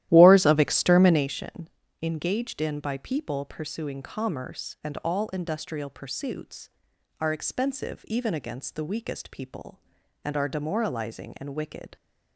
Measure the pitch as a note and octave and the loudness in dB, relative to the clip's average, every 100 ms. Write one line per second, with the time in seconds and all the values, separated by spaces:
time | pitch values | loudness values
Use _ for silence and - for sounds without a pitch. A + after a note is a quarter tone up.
0 | _ E3 F3+ F#3+ D3+ D3+ D3 - - F3+ | _ 10 12 10 6 4 2 2 4 8
1 | F#3 D#3+ C#3 - - - D#3+ _ _ _ | 8 6 0 -6 -10 -12 -16 _ _ _
2 | E3 D#3+ E3+ G#3+ A#3 - D3+ D3 C#3+ C#3 | -6 -4 -2 -4 -6 -6 -4 -4 -6 -8
3 | - D#3+ - C#3 C#3+ - D3+ - D3+ C#3 | -6 -6 -4 -6 -6 -10 -10 -6 -6 -8
4 | C3+ - A3 C#3+ B2+ - - - D#3 C#3+ | -10 -6 -4 -4 -8 -10 -12 -10 -8 -6
5 | E3 F#3 G#3+ F3+ E3 D#3 - D3+ C#3+ - | -4 -4 -4 -4 -4 -6 -6 -8 -8 -10
6 | C#3 - C4+ - - - - _ _ _ | -10 -6 -6 -8 -10 -18 -20 _ _ _
7 | _ _ D#3+ D#3 - - C#4 - - - | _ _ -2 -2 -4 -2 -2 -2 -8 -8
8 | - A3+ A#3 D#3+ A#2 A#2+ - - D3+ A3 | -6 -4 -2 -2 -4 -10 -8 -8 -4 -4
9 | - D3+ - - C3 - - - _ _ | -6 -8 -10 -12 -10 -10 -14 -18 _ _
10 | _ _ - D3 C#3+ D3+ D3+ G#3 G#3+ A#2+ | _ _ -6 -4 -4 -4 -4 -2 -2 -2
11 | A2 - - - C#3+ C#3+ D3+ - - - | -6 -8 -12 -10 -8 -6 -8 -10 -14 -18
12 | _ _ _ | _ _ _